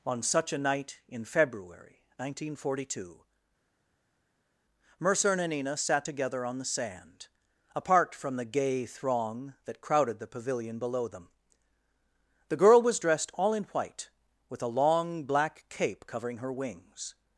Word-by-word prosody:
On 125 -2 -4
such 165 +8 +3
a 155 - -2
night 140 -1 -2
in 115 -3 -10
February, 110 - -1 0.2
nineteen 140 +3 -7
forty 135 -2 -4
two, 85 -3 -12 1.8
Mercer 200 +3 +4
and 190 -2 +1
Anina 150 -4 -3
sat 145 0 +1
together 130 -4 -3
on 125 +1 -5
the 130 - -7
sand, - - -5 0.5
apart 180 -3 +4
from 135 -3 -6
the 125 - -5
gay 130 +1 -1
throng 120 +2 -4
that - - -11
crowded 140 -8 +2
the 110 - -13
pavilion 120 -2 -5
below 125 -1 -3
them. 90 -1 -17 1.2
The 155 - -2
girl 220 +8 +10
was 235 -1 +2
dressed 160 -5 +1
all 200 +4 +2
in 215 -2 -2
white, - - -6 0.4
with - - -11
a 120 - -2
long 160 +6 +2
black 145 +3 0
cape - - -4
covering 120 0 -7
her 130 +2 -6
wings. 110 -10 -9
135 Hz, 150 wpm, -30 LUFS, 120-155 Hz, 1.8 s, girl